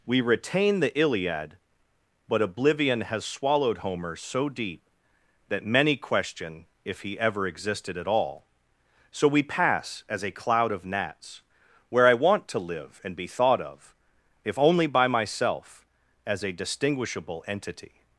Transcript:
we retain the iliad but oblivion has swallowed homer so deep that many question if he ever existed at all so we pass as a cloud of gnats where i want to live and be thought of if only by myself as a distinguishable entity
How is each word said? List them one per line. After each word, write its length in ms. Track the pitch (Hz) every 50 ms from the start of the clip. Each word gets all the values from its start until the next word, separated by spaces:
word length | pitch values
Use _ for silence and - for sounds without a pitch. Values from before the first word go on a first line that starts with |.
| _
we 140 | 113 123 131
retain 600 | 120 120 117 107 - - - 185 202 202 208 190
the 180 | 151 123 -
iliad 600 | 143 160 151 123 98 90 87 82 76 78 78 - _ _ _ _ _ _ _ _ _ _ _ _ _ _
but 140 | - 117 107
oblivion 600 | 107 98 87 120 131 147 156 147 147 135 123 113
has 220 | 101 - 113 104 -
swallowed 560 | - - - 139 135 147 147 139 120 107
homer 380 | - - 98 92 87 87 85 82
so 320 | - - - - 127 143
deep 400 | 147 131 127 113 95 80 - _ _ _ _ _ _ _ _ _ _ _ _ _ _
that 160 | 101 98 95
many 320 | 107 117 131 147 156 143
question 720 | 120 - - 120 101 92 - - - 90 82 80 80 82 _ _ _ _
if 160 | 104 92 -
he 180 | - 101 101 -
ever 260 | 113 113 101 104 98
existed 520 | 92 78 80 90 104 101 - - 101 87
at 100 | 87 85
all 380 | 92 107 110 82 69 71 78 _ _ _ _ _ _ _ _ _ _ _ _ _ _
so 160 | - - 156
we 140 | 147 143 147
pass 640 | 143 - - - 175 147 107 80 - - - - -
as 140 | - 107 98
a 80 | 101 98
cloud 400 | - - - 120 113 117 117 113
of 160 | 104 90 85
gnats 560 | 92 95 98 92 78 - _ - - - - _ _ _ _ _ _ _ _ _ _
where 160 | 117 123 123
i 80 | 123 123
want 340 | 117 143 180 208 202 - -
to 100 | - 113
live 420 | 92 85 85 80 69 - - - -
and 120 | 95 87
be 100 | 92 90
thought 340 | 87 - - 123 131 123 98
of 360 | 80 71 71 71 - - _ _ _ _ _ _ _ _ _ _ _
if 120 | 110 98
only 300 | 131 143 156 180 175 165
by 220 | 151 131 131 127
myself 760 | 127 123 117 107 101 - - 123 110 85 69 - - - - _ _ _ _ _ _ _ _ _
as 160 | 110 104 90 104
a 80 | 98
distinguishable 920 | 90 87 95 - - - - 143 147 131 117 - - 98 80 92 85 82 -
entity 540 | - 101 98 - 87 87 - - - _ _ _ _ _